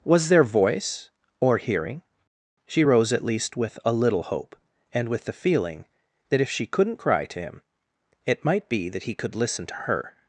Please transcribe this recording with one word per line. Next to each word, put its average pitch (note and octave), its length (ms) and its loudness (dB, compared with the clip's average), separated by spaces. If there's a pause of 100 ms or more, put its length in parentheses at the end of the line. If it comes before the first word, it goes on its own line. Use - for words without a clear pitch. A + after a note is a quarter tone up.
Was D#3+ 260 4
there E3+ 140 8
voice G#2+ 680 0 (280)
or B2+ 180 2
hearing? G2+ 440 -4 (640)
She - 180 0
rose A#2 300 4
at - 120 -2
least A2+ 340 -4
with A2+ 260 -4
a A2+ 80 0
little A#2 320 0
hope, - 320 -8 (380)
and A#2 160 -4
with A#2 160 -4
the A2 80 -6
feeling F2+ 500 -2 (460)
that C3+ 100 2
if C3+ 100 0
she - 160 -4
couldn't G#3+ 300 0
cry E2+ 300 0
to - 140 -12
him, - 220 -12 (640)
it - 200 -2
might F#3+ 240 -2
be F#2+ 200 -2
that F#2+ 140 -8
he A2+ 100 -8
could - 220 -8
listen A2+ 300 -4
to - 80 -14
her. - 420 -6 (120)